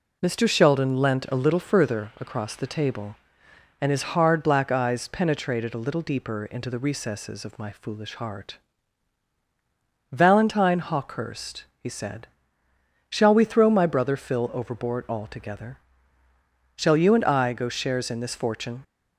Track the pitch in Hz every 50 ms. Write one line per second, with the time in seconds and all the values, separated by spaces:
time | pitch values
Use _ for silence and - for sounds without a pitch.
0 | _ _ _ _ - 180 - - 233 220 - - 180 147 143 131 135 131 131 131
1 | 139 139 131 131 - - 135 127 127 156 160 180 - - - 196 151 120 120 107
2 | 107 104 _ - 120 - - 123 107 107 - - - - - 165 147 135 123 107
3 | 104 104 110 _ _ _ _ _ _ _ - - _ _ _ _ 143 139 143 135
4 | - - - 175 165 160 165 160 - 156 143 139 139 - 131 131 123 120 123 120
5 | - - - - 190 165 147 - - - 123 117 113 117 113 117 113 139 139 165
6 | 160 - 143 127 - - 110 104 107 - - 123 123 123 120 120 131 147 139 -
7 | - 117 104 - - - 107 98 - 104 _ - 110 104 - _ - 120 107 107
8 | 107 - - - 120 110 101 101 95 - - _ _ _ _ _ _ _ _ _
9 | _ _ _ _ _ _ _ _ _ _ _ _ _ _ _ _ _ _ _ _
10 | _ _ 139 123 170 185 196 214 220 220 - 214 196 180 180 175 160 - 165 143
11 | - - - - 113 113 110 - - - - - - _ _ _ _ 123 - -
12 | 110 101 - - - _ _ _ _ _ _ _ _ _ _ _ _ _ _ _
13 | _ _ - - 214 208 214 220 226 220 - 233 220 220 220 196 175 170 143 135
14 | 127 139 139 - - - 131 120 120 - - 127 117 - 123 107 - 120 120 123
15 | 120 - 113 107 104 - - 110 - 110 104 - 104 117 131 _ _ _ _ _
16 | _ _ _ _ _ _ _ _ _ _ _ _ _ _ _ - - 170 156 156
17 | 165 196 226 233 - - 143 135 127 123 120 - 127 120 - - - 135 127 127
18 | 120 - 120 117 120 120 - - - 117 110 - - 120 117 127 135 _ _ _
19 | _ _ _